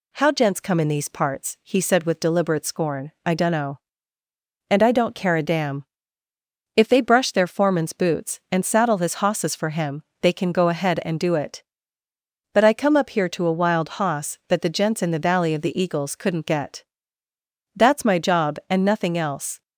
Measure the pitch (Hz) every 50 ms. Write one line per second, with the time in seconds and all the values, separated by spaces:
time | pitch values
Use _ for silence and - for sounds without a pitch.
0 | _ _ _ - 269 302 285 - 247 208 185 - - - 185 165 156 151 151 147
1 | 147 - - - 160 139 135 - - - - _ _ - - 190 - - 196 175
2 | 156 165 160 _ - 165 165 175 165 160 160 151 - - - - 165 151 139 135
3 | 135 151 _ _ _ 175 165 160 175 170 170 151 143 139 143 _ _ _ _ _
4 | _ _ _ _ _ _ _ _ _ _ _ _ _ _ 202 196 214 240 233 247
5 | 233 - - - - 185 170 160 147 151 165 160 151 143 139 143 139 _ _ _
6 | _ _ _ _ _ _ _ _ _ _ _ _ _ _ _ - 220 - 247 269
7 | 240 - 233 254 262 - - 202 180 175 - - 202 196 185 170 160 160 - -
8 | 180 175 151 - - - - - _ _ - 185 185 - - 220 233 240 214 180
9 | 175 170 - - 208 202 214 - - 156 - - - 156 151 165 156 143 139 151
10 | _ _ _ _ - 180 175 - 190 180 165 185 175 170 170 165 190 185 170 -
11 | - 160 160 151 - 175 170 151 139 143 - - _ _ _ _ _ _ _ _
12 | _ _ _ _ _ _ _ _ _ _ _ 208 214 214 220 - - 294 302 294
13 | 262 - - 220 185 175 - - 180 165 165 165 175 175 170 165 160 - - -
14 | 202 180 156 147 147 - - _ _ _ 180 165 - 170 160 - 202 214 226 -
15 | 190 170 165 156 151 175 185 185 175 160 156 156 156 143 - 180 185 175 - 151
16 | 139 143 - _ - 156 175 165 151 - 160 147 135 - - - _ _ _ _
17 | _ _ _ _ _ _ _ _ _ _ _ _ _ _ _ 196 220 254 285 -
18 | - 226 185 175 156 196 180 170 156 151 147 - _ _ 190 190 190 202 214 -
19 | - 175 170 170 160 147 139 - - - - - _ _ _